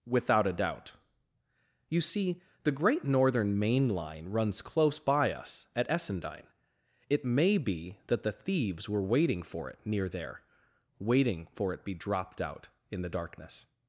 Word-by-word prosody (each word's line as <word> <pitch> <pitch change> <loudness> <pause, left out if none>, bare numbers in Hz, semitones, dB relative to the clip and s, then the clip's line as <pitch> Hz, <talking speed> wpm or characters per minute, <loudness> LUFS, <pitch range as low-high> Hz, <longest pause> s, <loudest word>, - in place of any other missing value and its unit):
"Without 120 -4 +4
a 95 - +1
doubt. - - -3 1.0
You 170 +2 +2
see, 180 +1 0 0.2
the 150 - +4
Great 155 +9 +3
Northern 130 -7 +4
main 120 +6 +3
line 80 -4 -5
runs 105 0 0
close 155 -1 +2
by 140 -1 +3
us - - -8
at 120 +1 0
Essendine. 125 - -3 0.6
It 145 -2 +1
may 160 +12 +5
be 90 - -4
that 120 - +1
the 110 - 0
thieves 110 - -2
were 105 -1 0
waiting 115 - +3
for - - -8
it - - -18
near 100 -3 -1
there - - -8 0.6
waiting 115 -6 +2
for 95 -3 -1
it - - -9
be 100 - -5
dropped 90 0 -4
out - - -7 0.2
in 90 - -4
the 90 - -4
darkness. 85 -1 -7
110 Hz, 160 wpm, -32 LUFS, 95-140 Hz, 1.0 s, may